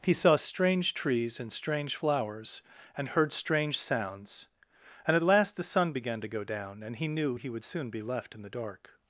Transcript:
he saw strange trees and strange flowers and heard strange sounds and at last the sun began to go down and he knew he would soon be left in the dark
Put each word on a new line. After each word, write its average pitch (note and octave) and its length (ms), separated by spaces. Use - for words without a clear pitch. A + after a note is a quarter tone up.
he F3+ 100
saw E3 220
strange F#3 600
trees A#2 440
and A2+ 140
strange D3 420
flowers A2 680
and C#3 120
heard D#3 240
strange D3+ 440
sounds G2+ 720
and D#3+ 120
at E3 60
last G3 340
the F3+ 60
sun F3 280
began A#2 300
to G#2+ 80
go G#2+ 160
down G#2 380
and A2+ 120
he D#3 140
knew D3+ 260
he B2 160
would A2+ 160
soon C#3 260
be A2 120
left A#2 340
in A2 60
the G2+ 80
dark A2 500